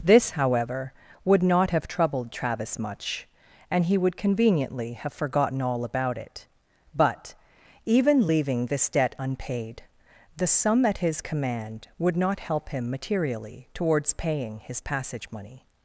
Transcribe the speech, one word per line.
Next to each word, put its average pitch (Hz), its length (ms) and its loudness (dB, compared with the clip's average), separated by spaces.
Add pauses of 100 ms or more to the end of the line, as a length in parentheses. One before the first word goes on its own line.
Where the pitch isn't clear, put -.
This, 202 280 6
however, 127 640 -2 (300)
would 190 200 4
not 180 260 4
have 165 180 0
troubled 143 440 -2
Travis 113 480 -6
much, - 480 -8 (420)
and 175 160 2
he 196 120 2
would 180 200 2
conveniently 180 760 2
have 139 200 -8
forgotten 135 480 0
all 123 240 -2
about 127 320 -2
it; - 300 -14 (480)
but, 143 400 0 (500)
even 254 420 6
leaving 139 400 2
this 139 240 -2
debt 131 280 2
unpaid, 127 680 -6 (540)
the 175 100 0
sum 226 380 2
at - 140 0
his 160 220 0
command 117 680 -4 (100)
would 170 200 0
not 190 240 -2
help - 280 -4
him 123 200 -4
materially 131 840 -4
towards 160 400 0
paying 131 460 -4
his - 220 -6
passage 127 500 -8
money. 110 340 -16 (180)